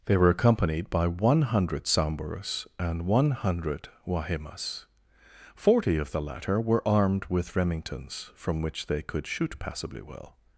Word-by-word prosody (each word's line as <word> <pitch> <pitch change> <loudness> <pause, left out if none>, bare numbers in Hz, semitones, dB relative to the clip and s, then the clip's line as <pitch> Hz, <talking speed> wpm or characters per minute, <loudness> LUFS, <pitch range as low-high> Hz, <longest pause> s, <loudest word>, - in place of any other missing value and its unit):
They 100 - +4
were 90 -1 +7
accompanied 90 -3 +3
by 85 -1 +1
one 115 - +4
hundred 95 - 0
Samburus 75 -1 -1
and 85 -1 -3
one 125 +10 +4
hundred 85 - -3 0.2
Wahimas 85 -3 -5 0.7
forty 215 - +4
of 75 -4 -4
the 80 - -2
latter 75 +8 -2
were 115 0 +2
armed 100 -2 +3
with 90 0 -2
Remingtons 85 -3 -3
from 80 -2 -4
which 80 0 -5
they 75 - -1
could - - -6
shoot - - -3
passably - - -8
well. - - -16
90 Hz, 145 wpm, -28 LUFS, 80-105 Hz, 0.7 s, were